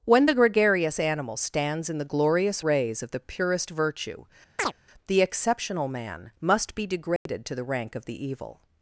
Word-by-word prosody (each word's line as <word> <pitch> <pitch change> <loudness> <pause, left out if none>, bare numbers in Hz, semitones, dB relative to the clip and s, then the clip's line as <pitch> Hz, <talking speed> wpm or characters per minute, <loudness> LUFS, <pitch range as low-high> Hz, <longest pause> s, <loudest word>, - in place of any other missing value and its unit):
When 240 +4 +7
the 305 +1 +6
gregarious 210 - +5
animal 155 -8 -1
stands 150 +6 -2
in 165 - -4
the 145 - -4
glorious 160 +6 +2
rays 135 -8 +1
of 120 - -11
the 130 - -5
purest 180 +2 -2
virtue, 155 -2 -3 0.8
the 190 0 +5
exceptional 190 - 0
man 115 -3 -9
must 195 +6 +2
be 215 -1 -3
degraded 175 - -4
to 145 - -6
the 125 - -5
rank 125 -3 -4
of 120 - -9
the 115 +4 -9
evil. 135 -1 -9
155 Hz, 170 wpm, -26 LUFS, 135-190 Hz, 0.8 s, When